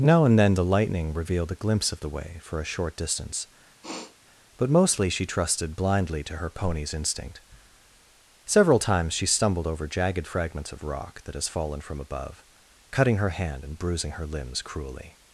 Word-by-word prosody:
Now 160 Hz, +1 st, +8 dB
and 115 Hz, -4 st, +8 dB
then 100 Hz, -2 st, +7 dB
the 90 Hz, -1 st, +2 dB
lightning 95 Hz, -4 st, +1 dB
revealed 85 Hz, +2 st, -2 dB
a 95 Hz, -, -8 dB
glimpse 105 Hz, -2 st, +2 dB
of -, -, -9 dB
the 75 Hz, -, -7 dB
way 80 Hz, +4 st, -10 dB
for 80 Hz, -, -7 dB
a 80 Hz, -, -6 dB
short -, -, -4 dB
distance, -, -, -2 dB, 1.1 s
but 125 Hz, +2 st, 0 dB
mostly 165 Hz, -, +5 dB
she 90 Hz, +2 st, -1 dB
trusted 85 Hz, -3 st, 0 dB
blindly 95 Hz, -4 st, 0 dB
to 80 Hz, -, -9 dB
her 80 Hz, 0 st, -6 dB
pony's 80 Hz, -6 st, -4 dB
instinct. 75 Hz, -1 st, -3 dB, 1.1 s
Several 210 Hz, -1 st, +7 dB
times 90 Hz, -7 st, +1 dB
she 95 Hz, -, -1 dB
stumbled 90 Hz, -4 st, +3 dB
over 80 Hz, -1 st, -4 dB
jagged 90 Hz, +1 st, -2 dB
fragments 85 Hz, -5 st, -5 dB
of -, -, -14 dB
rock -, -, -9 dB
that -, -, -12 dB
has -, -, -1 dB
fallen 75 Hz, -2 st, -5 dB
from 70 Hz, 0 st, -10 dB
above, 70 Hz, -, -10 dB, 0.5 s
cutting 125 Hz, -5 st, +4 dB
her 100 Hz, -1 st, 0 dB
hand 80 Hz, -5 st, -6 dB
and 75 Hz, +1 st, -12 dB
bruising 85 Hz, -4 st, -3 dB
her 80 Hz, 0 st, -8 dB
limbs 70 Hz, -5 st, -5 dB
cruelly. 70 Hz, -5 st, -12 dB
85 Hz, 180 wpm, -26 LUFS, 80-100 Hz, 1.1 s, Now